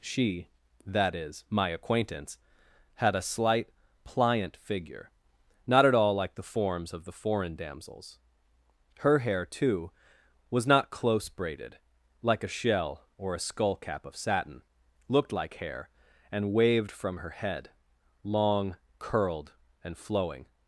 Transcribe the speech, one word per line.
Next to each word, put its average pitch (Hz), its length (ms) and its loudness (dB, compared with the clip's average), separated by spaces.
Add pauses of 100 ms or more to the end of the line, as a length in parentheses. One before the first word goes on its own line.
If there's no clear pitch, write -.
She 101 440 0 (360)
(that 98 300 2
is, 80 340 -10
my 101 220 0
acquaintance) 85 720 -2 (560)
had 107 200 2
a 92 60 0
slight, 113 480 0 (360)
pliant 117 500 2
figure, 71 560 -8 (560)
not 131 180 8
at 135 80 8
all 104 220 4
like 95 220 -4
the - 140 -12
forms 90 420 -2
of 82 100 -10
the 90 80 -12
foreign 95 460 -2
damsels: - 640 -14 (760)
her 147 200 6
hair, 98 260 0
too, 95 460 -2 (600)
was 120 180 0
not 139 220 6
close 113 380 0
braided, 71 500 -8 (440)
like 113 220 2
a 98 100 -8
shell 92 600 0
or 95 180 -4
a 85 100 -8
skull 101 300 0
cap 73 300 -10
of 69 100 -14
satin; 87 480 -2 (460)
looked 135 240 2
like 80 220 -6
hair, 71 340 -10 (420)
and 101 220 -2
waved 113 400 4
from 92 240 -6
her 82 140 -10
head, 87 400 -8 (520)
long, 101 540 0 (240)
curled, 87 540 -2 (280)
and 85 140 -10
flowing. 87 500 -4 (200)